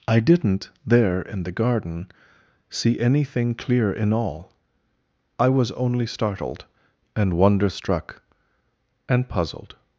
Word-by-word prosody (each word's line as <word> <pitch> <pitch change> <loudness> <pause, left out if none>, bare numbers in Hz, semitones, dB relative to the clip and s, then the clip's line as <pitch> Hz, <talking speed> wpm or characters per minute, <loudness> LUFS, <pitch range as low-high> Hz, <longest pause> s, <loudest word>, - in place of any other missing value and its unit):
I 115 0 +5
didn't 115 - +3 0.2
there 105 -6 +4
in 95 +1 -7
the 90 - -6
garden 95 -5 -2 0.6
see 115 0 0
anything 120 -1 +1
clear 120 -4 +1
in 105 +1 0
all 95 -7 -4 0.9
I - - +4
was 130 -3 +2
only 125 -1 -1
startled 110 -3 -5 0.5
and 100 -4 +1
wonder 100 +3 +4
struck 90 - -5 0.9
and 125 +1 +1
puzzled. 85 -9 -5
110 Hz, 120 wpm, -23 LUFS, 95-120 Hz, 0.9 s, I